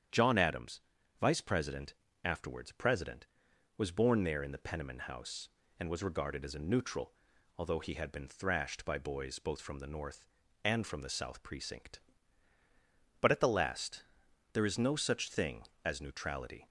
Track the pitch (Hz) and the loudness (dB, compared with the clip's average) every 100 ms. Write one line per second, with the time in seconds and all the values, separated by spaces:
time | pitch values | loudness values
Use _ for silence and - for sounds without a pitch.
0 | _ - 120 110 85 67 60 - _ _ | _ 6 6 8 6 2 -10 -16 _ _
1 | _ _ 113 165 - 90 71 69 71 - | _ _ 4 4 2 0 2 -4 -8 -14
2 | _ _ 90 80 - 62 - - 120 117 | _ _ -2 -2 -4 -8 -12 0 2 2
3 | 73 62 - _ _ _ _ - 101 87 | -2 -10 -16 _ _ _ _ -2 -2 4
4 | 120 113 87 76 71 69 - 85 69 64 | 6 6 4 0 -4 -6 -6 -6 -6 -8
5 | - 62 58 - - _ _ _ 85 82 | -8 -8 -8 -10 -12 _ _ _ -4 -2
6 | 95 82 73 69 71 73 78 123 - - | 0 -2 -2 -4 -6 -6 2 2 2 -4
7 | - _ _ _ _ - 82 82 - 76 | -6 _ _ _ _ -6 0 0 -2 -4
8 | 78 73 71 - 95 85 71 - - 73 | -4 -6 -10 -4 0 2 0 -6 -4 -2
9 | 71 69 67 - 80 73 - 71 69 76 | -2 -4 -6 -6 -4 -4 -6 -8 -6 -6
10 | 71 - - _ _ _ 104 113 104 76 | -8 -10 -20 _ _ _ 0 0 0 -6
11 | 67 - 64 62 - 69 - - - - | -6 -6 -6 -8 -10 -10 -8 -10 -14 -20
12 | _ _ _ _ _ _ _ _ _ _ | _ _ _ _ _ _ _ _ _ _
13 | _ _ 123 147 135 101 71 62 - - | _ _ 4 6 4 4 2 0 -8 -10
14 | - _ _ _ _ 110 104 98 123 147 | -18 _ _ _ _ 2 2 4 2 2
15 | - 120 - - 80 58 - _ 82 71 | 0 0 0 -2 -2 -4 -14 _ -4 -4
16 | 69 - - 69 62 - - | -6 -6 -4 -4 -6 -12 -16